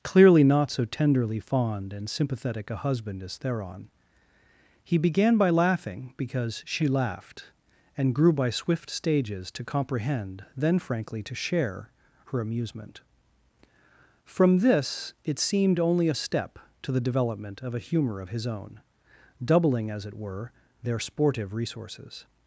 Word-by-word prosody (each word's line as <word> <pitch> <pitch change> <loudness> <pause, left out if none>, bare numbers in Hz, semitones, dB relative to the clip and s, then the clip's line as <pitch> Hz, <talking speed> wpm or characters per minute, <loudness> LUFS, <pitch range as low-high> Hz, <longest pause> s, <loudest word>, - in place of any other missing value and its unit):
Clearly 190 -5 +9
not 145 +1 +5
so 125 - -1
tenderly 125 -3 +1
fond 110 -5 -2
and 100 +1 -8
sympathetic 120 -5 -4
a 115 - -5
husband 110 -9 -4
as 95 0 -9
Theron. 100 -7 -7 0.9
He 175 - +1
began 195 +8 +4
by 200 -3 +5
laughing 165 - 0
because 125 -4 -5
she 155 -2 0
laughed, 130 -4 -4 0.5
and 135 -3 +1
grew 165 +5 +6
by 135 -6 0
swift 165 +8 -2
stages 105 - -2
to - - -9
comprehend, 125 -7 -4
then 160 +7 +2
frankly 115 -7 -6
to 125 - -10
share, 120 - -2 0.4
her 130 - -1
amusement. 115 0 -7 1.2
From 185 0 +5
this 185 - +2
it 155 -4 -3
seemed 195 -4 +3
only 170 0 +3
a 155 - +1
step - - -4 0.2
to - - -5
the 130 -1 0
development 115 -4 -3
of 125 - -6
a 120 - -3
humor 130 -10 -1
of 95 - -11
his 115 +2 -6
own, 110 -5 -8 0.6
doubling, 135 -7 +3
as 105 -1 -8
it 105 - -11
were, 105 +1 -10 0.3
their 120 -2 -3
sportive 120 -8 -1
resources. 115 +1 -9
125 Hz, 145 wpm, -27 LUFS, 110-150 Hz, 1.2 s, Clearly